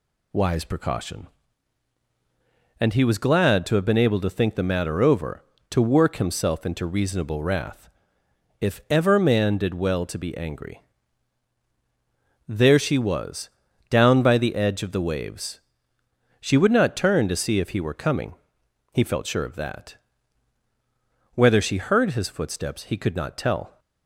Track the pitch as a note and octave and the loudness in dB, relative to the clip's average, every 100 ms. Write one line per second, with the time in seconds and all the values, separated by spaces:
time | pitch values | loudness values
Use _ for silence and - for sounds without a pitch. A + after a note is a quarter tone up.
0 | _ _ _ G#2+ F#2+ E2 - F2 - A#1+ | _ _ _ -2 0 0 -4 -8 -6 -6
1 | - - - _ _ _ _ _ _ _ | -8 -16 -18 _ _ _ _ _ _ _
2 | _ _ _ _ _ _ _ _ A2+ A2 | _ _ _ _ _ _ _ _ 0 2
3 | B2+ G#2 C3 E3+ E3 G2 E2+ G#2+ G2 A2 | 2 2 2 2 4 2 2 0 2 2
4 | A#2+ G2+ F#2 - A2 - F#2 F#2 E2 D#2+ | 2 2 -4 0 -2 0 -2 -2 -2 2
5 | C#3 A#2 C#2 - _ _ _ - A2+ C#3+ | 2 2 -2 -12 _ _ _ 0 2 4
6 | D#3+ - F#2 - F2+ D#2+ F#2 E2+ F2 G2 | 2 0 -4 -2 -2 -2 -6 -6 -4 -2
7 | G2 F#2+ D2+ D2+ D#2+ F#2+ A1 - _ _ | -2 -4 -6 -6 -4 -4 -6 -16 _ _
8 | _ _ _ _ _ _ G2+ - _ D3+ | _ _ _ _ _ _ -6 -6 _ 0
9 | F3 G3+ F3 A2+ G#2+ G2+ F#2+ F2 F#2+ F#2 | 4 4 4 4 2 0 -2 -2 -2 -2
10 | F2 F2 E2+ - E2 D2 - - _ _ | -4 -8 -8 -8 -8 -10 -14 -18 _ _
11 | _ _ _ _ _ _ _ _ _ _ | _ _ _ _ _ _ _ _ _ _
12 | _ _ _ _ - G#2+ B2+ C#3+ - C#3 | _ _ _ _ -12 2 6 6 4 -2
13 | A2 D#2 G1+ - - _ _ _ _ A#2 | 0 -4 -6 -12 -16 _ _ _ _ 6
14 | A#2+ C3 B2 A#2+ A#2 - G#2 G2 G2 F#2+ | 6 6 4 4 0 0 -2 -2 -6 -4
15 | E2+ D2 A1 G#1 - - _ _ _ _ | -4 -4 -8 -10 -14 -14 _ _ _ _
16 | _ _ _ _ - C3+ G3+ A#3 D#3 - | _ _ _ _ 0 2 4 4 2 0
17 | F#3 F#3+ G2 F2 - G#2 F2 G#2 D#2 D2 | 0 2 0 -2 -2 -2 -2 -6 -6 -4
18 | D#3 A2+ G#1+ - _ _ _ _ _ - | -4 -4 -6 -14 _ _ _ _ _ -2
19 | A#2 D#2 - F#2 C2 C2+ D2 - - - | -2 -2 -4 -6 -8 -8 -10 -10 -20 -20
20 | _ _ _ _ _ _ _ _ _ _ | _ _ _ _ _ _ _ _ _ _
21 | _ _ _ - A#2+ A2 - G2 - G#3 | _ _ _ 4 6 6 2 -6 0 2
22 | A#3+ A#2+ F#2 - D#2 - C#2+ - - G#2+ | 2 -2 -6 -8 -8 -6 -8 -10 -8 -4
23 | G#2+ F2 C#2 - B2 E2+ - _ _ _ | -4 -4 -8 -6 -4 -4 -8 _ _ _